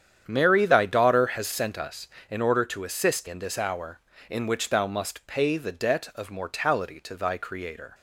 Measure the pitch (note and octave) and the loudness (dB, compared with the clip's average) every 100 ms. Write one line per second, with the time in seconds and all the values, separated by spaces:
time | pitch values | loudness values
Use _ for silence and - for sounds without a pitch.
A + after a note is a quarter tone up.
0 | _ _ - A#2+ E3+ F#3+ G3+ A#2+ G2+ A#2 | _ _ -4 2 6 6 6 6 6 4
1 | B2 B2 B2 - G#2 - A2+ F#2+ D2 - | 6 6 2 -2 -6 -4 -4 -4 -8 -10
2 | - - - G#2+ A#2+ B2 A#2 G2+ F#2 - | -18 -20 -10 0 2 2 2 -4 -8 0
3 | F#3 - - F2+ F#2+ - G2+ F2+ E2 E2+ | 0 0 -8 -10 -6 -4 -4 -4 -8 -14
4 | _ - - A2+ A2+ A2+ - A2 G2 G2+ | _ -20 -8 -6 -2 -2 2 2 2 -2
5 | G2 - - C3+ C#3+ D#3 A#2 F2 A2+ D3+ | -6 -10 -8 0 0 0 -6 -2 0 0
6 | - - G2+ F#2+ F2+ - D3+ C3 F2+ D#2+ | -2 -12 -10 -8 -8 -2 0 0 -2 -10
7 | - F#2+ F#2 F#2 - F#2 F2 D#2 C#3 - | -14 -4 -4 -4 -8 -8 -8 -10 -16 -18